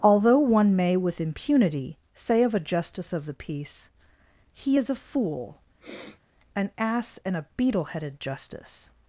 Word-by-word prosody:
Although 210 +5 +8
one 215 -8 +5
may 180 0 +3
with 175 -2 -1
impunity 160 - +1 0.2
say 230 0 +2
of 245 -3 +3
a - - +3
Justice 175 +2 -4
of 155 -4 -4
the 145 - -8
Peace, 145 0 -10 0.6
"He 275 0 0
is 275 -1 +2
a 265 - -5
fool, 170 - -4 1.0
an 200 0 -2
ass 225 +1 -2
and 185 -2 -1
a 155 - -6
beetle 250 -10 +1
headed 150 -4 -8
justice". 135 0 -9
185 Hz, 150 wpm, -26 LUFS, 160-235 Hz, 1.0 s, Although